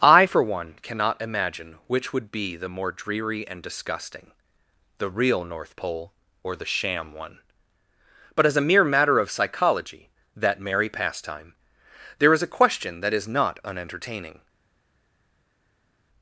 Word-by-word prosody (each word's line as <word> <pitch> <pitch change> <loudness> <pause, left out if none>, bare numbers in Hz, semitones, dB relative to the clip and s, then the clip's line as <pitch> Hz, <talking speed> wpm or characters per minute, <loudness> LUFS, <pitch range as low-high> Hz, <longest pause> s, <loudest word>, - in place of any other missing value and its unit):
I, 185 - +11
for 190 - +4
one, 85 -7 -5
cannot 115 -1 -2
imagine 100 -7 -4
which 130 +1 -2
would 130 -6 -4
be 100 -5 -4
the 85 +2 -8
more 90 0 -5
dreary 110 0 -5
and 90 -2 -11
disgusting - - -8 0.7
the 100 - -3
real 115 -2 +1
North 85 -2 -12
Pole 85 0 -7 0.3
or - - -6
the - - -11
sham 80 -1 -2
one. 80 +1 -13 1.0
But 155 - +5
as 150 -1 +2
a 145 - +5
mere 185 +7 +7
matter 145 -2 +5
of - - -2
psychology - - -1 0.3
(that 100 0 +1
merry 100 +2 0
pastime) 80 -5 -6 0.7
there 145 +2 +9
is 160 +2 +4
a 175 - -10
question 225 - +3
that 105 +1 0
is 105 -1 -1
not 135 +5 0
unentertaining. 95 -1 -9
105 Hz, 145 wpm, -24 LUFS, 90-130 Hz, 1.0 s, I